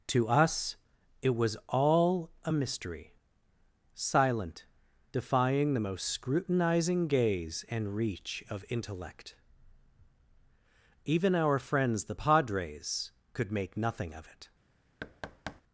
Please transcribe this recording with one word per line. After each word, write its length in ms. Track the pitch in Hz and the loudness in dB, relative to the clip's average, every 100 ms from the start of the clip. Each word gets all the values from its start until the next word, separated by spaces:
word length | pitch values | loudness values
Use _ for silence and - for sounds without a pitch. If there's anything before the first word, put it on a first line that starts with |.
| - | 0
To 200 | 123 110 | 0 4
us 500 | 127 160 - - - _ _ _ _ | 4 4 0 -8 -12 _ _ _ _
it 140 | 131 | 0
was 220 | 117 113 110 - | 2 0 0 -2
all 640 | 127 147 165 170 185 165 - | 2 4 6 4 2 -4 -8
a 80 | - | -2
mystery; 640 | 156 123 - 92 78 - _ _ _ _ _ _ _ _ | 0 -2 -6 -8 -10 -14 _ _ _ _ _ _ _ _
silent, 720 | - - 151 135 117 85 - - _ _ _ _ | -10 0 2 2 0 -4 -10 -20 _ _ _ _
defying 640 | 127 - 127 127 139 147 | -6 0 2 2 2 2
the 80 | 131 | 0
most 260 | 104 95 - | -2 -4 -6
scrutinizing 1000 | - - 156 190 180 170 170 165 180 165 | -6 -2 -2 0 0 2 2 2 0 2
gaze 560 | 135 117 95 82 - - | 2 2 0 -4 -10 -6
and 260 | 117 104 | -4 -2
reach 480 | 104 113 90 - - - | -2 -2 -4 -10 -12 -10
of 160 | 101 - | -10 -6
intellect. 680 | 120 104 92 85 - - - _ - - - _ _ - _ _ - _ _ _ _ _ _ | -6 -6 -10 -10 -14 -20 -20 _ -20 -20 -20 _ _ -20 _ _ -20 _ _ _ _ _ _
Even 300 | - 165 190 | -2 2 4
our 240 | 180 156 139 | 4 4 2
friends 460 | - 143 127 110 | 2 2 2 0
the 100 | - | -4
padres 1000 | 104 147 156 127 98 85 73 - - - _ _ | -4 4 4 4 -2 -4 -8 -8 -8 -10 _ _
could 180 | - 95 | -6 -2
make 240 | 104 95 - | -2 -4 -2
nothing 380 | 113 - 87 | -4 -4 -10
of 140 | 80 - | -10 -18
it. 220 | - - _ _ _ _ _ - _ - - - - _ | -20 -20 _ _ _ _ _ -18 _ -16 -12 -14 -14 _